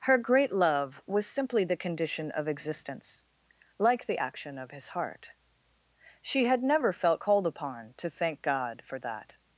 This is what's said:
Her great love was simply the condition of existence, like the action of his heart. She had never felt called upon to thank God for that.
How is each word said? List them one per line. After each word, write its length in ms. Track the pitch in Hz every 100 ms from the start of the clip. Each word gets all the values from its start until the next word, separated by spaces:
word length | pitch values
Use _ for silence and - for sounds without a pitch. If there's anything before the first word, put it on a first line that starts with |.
Her 120 | - 262
great 340 | 233 254 277
love 480 | 190 170 143 139 135
was 220 | - 202 208
simply 360 | - 269 233
the 140 | 180 180
condition 540 | 180 160 160 - 156
of 160 | - 151
existence, 760 | 143 151 156 - 135 - - - _ _ _ _ -
like 300 | 226 247 -
the 100 | -
action 400 | 131 - 147 139
of 140 | 127
his 160 | 143 -
heart. 420 | 180 131 - - - _ _ _ _ _ _ - _
She 220 | - 269
had 180 | 240 254
never 280 | 262 311 233
felt 300 | - 170 165
called 280 | - 202 180
upon 480 | - 143 123 113 -
to 120 | 170
thank 320 | - 170 147
God 400 | 147 135 123 117
for 160 | - 131
that. 340 | 123 107 110 - _